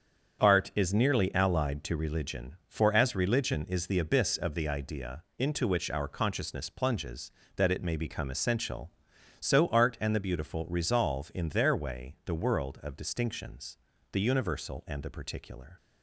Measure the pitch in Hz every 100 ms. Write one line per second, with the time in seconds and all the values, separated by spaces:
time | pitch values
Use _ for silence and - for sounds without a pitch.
0 | _ _ _ _ 107 98 - - 90 101
1 | 135 127 95 - 95 85 73 73 - 78
2 | 78 80 73 60 62 78 _ - 107 104
3 | 123 98 92 123 113 76 76 90 - 92
4 | 80 135 107 - 85 78 76 71 69 73
5 | 62 65 _ - 139 147 113 87 - 71
6 | 71 - 107 - - 67 - - 131 127
7 | 62 58 - _ _ - 92 101 87 80
8 | 78 - 69 65 - 117 - 57 85 _
9 | _ _ - - - 139 170 117 120 120
10 | 107 107 95 85 - 82 80 87 82 120
11 | 92 67 73 - 82 101 143 113 71 62
12 | 64 - - 82 113 95 67 - 73 71
13 | - - 120 - 110 - - - _ _
14 | _ 101 107 131 101 71 - 69 - 71
15 | 71 71 71 69 - 60 65 90 _ _